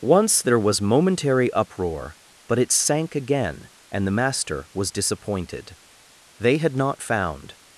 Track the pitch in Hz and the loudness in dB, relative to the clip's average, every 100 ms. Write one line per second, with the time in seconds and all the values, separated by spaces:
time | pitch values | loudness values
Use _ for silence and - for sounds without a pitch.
0 | 120 180 220 - 127 120 104 101 101 127 | 6 4 6 2 4 4 4 2 2 4
1 | 185 185 143 131 123 101 107 - 90 76 | 2 0 0 2 2 0 -4 -4 -4 -4
2 | 64 - - - - 120 120 - - 147 | -10 -16 -20 -20 -4 0 2 0 0 -2
3 | 160 147 123 139 98 - - - - 98 | -2 -6 -2 -2 -2 -6 -16 -20 -8 -2
4 | 98 101 131 123 - 73 69 92 98 104 | 0 0 0 -2 -4 -6 -8 -6 -6 -4
5 | - 101 - 101 85 64 - - - - | -4 -4 -4 -6 -6 -12 -14 -20 -20 -20
6 | - - - - 120 151 160 131 139 - | -20 -20 -20 -2 0 2 0 0 -2 -4
7 | - 110 90 71 87 - - | -4 -2 -2 -6 -14 -20 -20